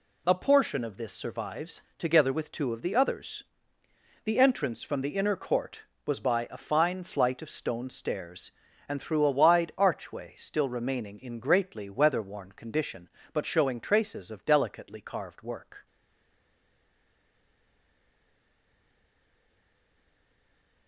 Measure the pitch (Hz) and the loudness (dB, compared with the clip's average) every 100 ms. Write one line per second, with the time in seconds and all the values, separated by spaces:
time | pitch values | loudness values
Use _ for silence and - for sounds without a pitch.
0 | _ _ - 185 - 285 - 135 117 104 | _ _ 0 0 6 4 4 -4 -6 -6
1 | 113 - 120 110 101 104 165 - _ _ | -4 -2 -2 -4 -6 -8 -10 -12 _ _
2 | - 165 131 139 151 - 135 113 165 202 | 4 4 4 0 -6 -4 -2 -2 0 2
3 | 262 82 - - - _ _ _ _ _ | 2 0 -6 -6 -10 _ _ _ _ _
4 | _ _ - 220 269 - 139 117 - 139 | _ _ -2 4 4 4 -2 -2 -2 -2
5 | 139 185 202 208 - 131 87 - - _ | -2 0 -2 -2 0 0 0 -16 -20 _
6 | - 123 123 117 120 123 - 156 170 185 | -4 -2 0 0 -2 -10 0 2 2 0
7 | 180 147 127 127 - - - 117 127 - | -6 0 2 0 -4 -2 -2 -4 -2 -2
8 | - 101 87 90 - _ _ _ - 143 | -2 -4 -6 -8 -8 _ _ _ -8 -8
9 | - 156 147 131 160 175 170 - 190 143 | -2 2 2 6 6 6 2 2 2 2
10 | - 101 87 - - 156 139 120 120 131 | -8 -10 -12 -8 -4 0 0 -2 -2 -4
11 | 104 101 127 117 120 185 190 110 101 101 | -6 -10 -10 -8 2 2 2 -10 -8 2
12 | 151 127 98 101 95 - 117 147 147 90 | 4 2 -4 -10 -12 -14 -4 -4 -4 -10
13 | 90 _ - 151 - 170 135 120 - 214 | -16 _ -6 -4 0 2 2 0 0 2
14 | 220 107 90 107 - 151 117 - - 107 | 2 -4 -8 -6 2 4 4 -6 -14 -16
15 | - 117 92 - 113 117 - - _ _ | -8 -8 -8 -10 -10 -10 -12 -20 _ _
16 | _ _ _ _ _ _ _ _ _ _ | _ _ _ _ _ _ _ _ _ _
17 | _ _ _ _ _ _ _ _ _ _ | _ _ _ _ _ _ _ _ _ _
18 | _ _ _ _ _ _ _ _ _ _ | _ _ _ _ _ _ _ _ _ _
19 | _ _ _ _ _ _ _ _ _ _ | _ _ _ _ _ _ _ _ _ _
20 | _ _ _ _ _ _ _ _ | _ _ _ _ _ _ _ _